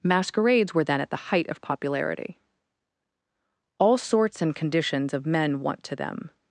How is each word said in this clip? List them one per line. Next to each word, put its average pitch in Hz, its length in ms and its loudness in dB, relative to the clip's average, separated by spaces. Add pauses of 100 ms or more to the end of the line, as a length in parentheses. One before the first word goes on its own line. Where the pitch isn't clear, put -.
Masquerades 208 680 2
were 160 100 4
then 143 160 0
at - 120 -4
the - 40 -2
height - 320 -2
of - 140 -10
popularity. 139 760 -4 (1400)
All 220 200 6
sorts 220 440 0
and 160 140 0
conditions 147 580 -2
of 139 120 -6
men 156 360 0
want - 220 -6
to - 120 -8
them. - 360 -8 (200)